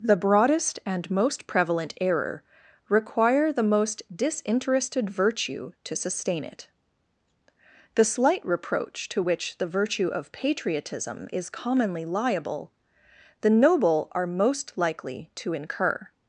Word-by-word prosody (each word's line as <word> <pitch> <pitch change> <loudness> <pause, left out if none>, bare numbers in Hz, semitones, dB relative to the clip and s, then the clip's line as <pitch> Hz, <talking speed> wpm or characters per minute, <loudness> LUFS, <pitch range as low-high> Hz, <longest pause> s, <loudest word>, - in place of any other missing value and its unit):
The 215 -3 +6
broadest 220 - +4
and 185 -2 -5
most 225 +10 +1
prevalent 170 -4 0
error 185 -1 -1 0.5
require 230 +8 +3
the 245 - 0
most 210 0 +2
disinterested 260 - 0
virtue 210 +4 -1
to - - -7
sustain - - -2
it. - - -14 1.2
The 225 - +7
slight 260 - +2
reproach - - -3
to 205 - -1
which 175 -2 -1
the 185 - -2
virtue 195 +1 0
of 145 -3 -6
patriotism 265 - -4
is 180 -1 -4
commonly 220 -10 -1
liable, 205 +9 -2 0.7
the 215 - +4
noble 225 - +5
are 180 0 -1
most 215 +10 -1
likely 160 -4 -4
to 175 - -5
incur. 155 -1 -2
210 Hz, 120 wpm, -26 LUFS, 180-255 Hz, 1.2 s, The